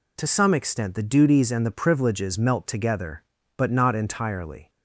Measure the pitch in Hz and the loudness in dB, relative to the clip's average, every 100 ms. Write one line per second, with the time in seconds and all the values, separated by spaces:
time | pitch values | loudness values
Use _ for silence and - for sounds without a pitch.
0 | _ - 156 - 202 160 - - 101 95 | _ -8 -4 2 2 2 -2 -4 -4 -4
1 | 104 139 147 143 117 120 113 - 170 151 | 2 4 6 6 4 0 -2 0 0 2
2 | 123 101 98 92 120 123 - 110 113 104 | 0 0 -4 0 0 0 -4 -4 -2 -2
3 | 87 76 _ _ _ - 127 123 127 110 | -6 -10 _ _ _ -4 -2 2 0 0
4 | 107 - 113 95 80 67 - _ | -4 -4 -6 -6 -8 -12 -20 _